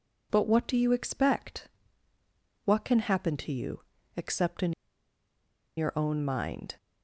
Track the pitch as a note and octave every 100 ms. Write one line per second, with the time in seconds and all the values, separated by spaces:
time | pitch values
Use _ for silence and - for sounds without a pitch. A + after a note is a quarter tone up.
0 | _ _ _ G#3+ - A3+ - A#3+ A#3+ A#3+
1 | - - C#4 - - - - _ _ _
2 | _ _ _ _ _ _ - G#3+ - A#3
3 | G#3+ F#3+ - F3+ - C3 A2+ - _ _
4 | _ - - - F3 - F3 E3 _ _
5 | _ _ _ _ _ _ _ - D#3 D3+
6 | D3+ D3+ C#3+ B2+ D#2+ G1+ - - _ _